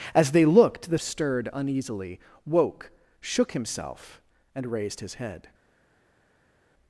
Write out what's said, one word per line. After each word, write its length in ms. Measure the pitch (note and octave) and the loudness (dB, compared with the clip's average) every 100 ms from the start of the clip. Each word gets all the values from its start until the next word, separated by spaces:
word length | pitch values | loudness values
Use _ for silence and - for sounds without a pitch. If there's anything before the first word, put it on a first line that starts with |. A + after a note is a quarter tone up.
| - | 2
As 180 | D#3 D3 | 2 4
they 140 | E3 | 6
looked, 440 | D#3 F#3+ G3+ - - | 8 8 6 2 -6
the 80 | E3 | -4
stirred 520 | - - D3 B2+ G#2+ | -4 -4 -2 -2 -4
uneasily, 680 | C#3+ C#3 C3+ B2+ G#2 F#2 F2+ _ _ | -6 -4 -4 -4 -8 -8 -12 _ _
woke, 460 | - E3+ B2+ - - _ _ _ | 0 2 2 -4 -20 _ _ _
shook 320 | - - B3 | -6 -2 0
himself, 680 | C#3+ A2 - D2 - - - _ _ _ | -2 -6 -8 -10 -12 -20 -20 _ _ _
and 120 | C3+ B2 | -12 -8
raised 340 | A2+ G#2 - | -6 -6 -8
his 140 | G2+ | -14
head. 340 | - A#2+ E2 - _ _ _ _ _ _ _ _ _ _ _ _ _ | -12 -12 -12 -20 _ _ _ _ _ _ _ _ _ _ _ _ _